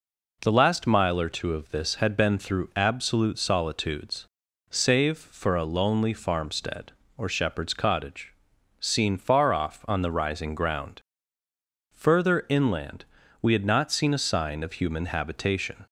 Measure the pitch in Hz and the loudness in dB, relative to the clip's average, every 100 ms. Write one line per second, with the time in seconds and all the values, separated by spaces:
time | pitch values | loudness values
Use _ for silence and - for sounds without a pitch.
0 | _ _ _ _ 113 110 151 175 - 107 | _ _ _ _ 2 6 4 2 2 4
1 | 92 87 82 - 87 78 76 78 85 - | 4 2 -2 -2 -4 -4 -4 -4 -4 0
2 | 107 104 104 101 - 95 82 101 101 123 | 0 2 2 2 0 -2 -2 0 0 0
3 | - 113 110 - - 92 80 - - 73 | -2 2 0 -2 0 0 0 -4 -4 -6
4 | - - - _ _ _ _ - - 127 | -8 -14 -14 _ _ _ _ -2 2 4
5 | 147 160 - - 104 87 80 85 101 110 | 2 -2 -14 -4 0 0 0 0 2 2
6 | 110 107 - 82 78 - - - - _ | 0 -2 -2 -2 -2 -6 -6 -10 -14 _
7 | _ - 95 - 82 - 82 - 110 85 | _ -8 -6 -2 -2 -4 -6 -2 0 0
8 | 71 - - _ _ _ _ _ - - | -4 -14 -18 _ _ _ _ _ -4 0
9 | 107 95 - 135 147 82 76 - - 98 | 2 0 2 4 4 2 -2 -6 -4 -2
10 | 87 82 76 78 78 78 82 76 71 - | 0 0 -2 -4 -6 -2 -2 -2 -8 -16
11 | _ _ _ _ _ _ _ _ _ _ | _ _ _ _ _ _ _ _ _ _
12 | - 170 180 175 - 143 135 85 71 - | 2 4 4 0 2 2 2 0 -6 -14
13 | - _ _ _ 117 110 101 117 147 - | -20 _ _ _ 2 2 4 2 2 0
14 | 147 143 - 87 76 76 78 - 87 80 | 0 0 0 0 -2 -4 -8 -4 -2 -2
15 | 85 82 76 76 98 98 - - - | -2 -2 -4 -2 -2 -2 -4 -10 -18